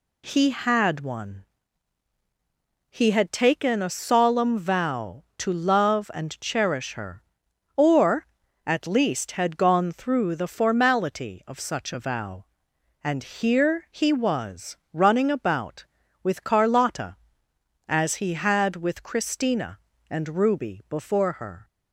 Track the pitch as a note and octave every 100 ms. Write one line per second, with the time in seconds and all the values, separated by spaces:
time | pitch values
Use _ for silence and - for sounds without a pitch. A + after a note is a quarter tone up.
0 | _ _ - C#4 C#4 A#3+ B3 A#3+ G3 D3
1 | C#3 A#2 G#2 G2 - _ _ _ _ _
2 | _ _ _ _ _ _ _ _ _ -
3 | A3+ G#3+ F#3+ - B3 D4+ C4 A3 F#3 -
4 | - A#3+ A#3 A#3+ A#3+ A#3 E3+ F#3 E3 B2+
5 | G#2+ A2 _ - - F3 F3 G3 G#3 G#3+
6 | G#3 E3 D#3+ - - A#3 G3+ C#3 - -
7 | G2+ F2 _ _ _ _ _ - D#4 E4
8 | F3 C4 _ _ _ _ - D#3+ E3 A3
9 | C4+ C3 - - F3+ D#3 F3+ F3+ F3+ -
10 | - B3+ F#3+ E3 F3 - A3+ A#3 B3+ B3
11 | D#3+ - A#2+ F#2 - C3+ - D3 - C3
12 | C3 A#2+ G#2 F#2 - _ _ _ _ _
13 | D3 C#3 - - A3+ B3 D4 E4 _ -
14 | D4+ C#4+ A3+ D3 G#2+ F2+ - - _ D#3+
15 | G3 A#3 C4+ C#4+ F#3 D3 G2 - - _
16 | _ _ F#3 F3+ - G#3+ A3 A#3+ B3 -
17 | G2 - _ _ _ _ _ _ - D#3
18 | D#3+ - F#3+ D#3+ G3 G3+ G3 F3+ E3+ -
19 | - A3+ G#3 - B3+ A#3+ G2 F#2+ _ _
20 | _ D#3 D#3 D#3+ G#3+ F#3 A2+ F#2+ - D3+
21 | - G3+ F#3+ - G#2+ F2+ - _ _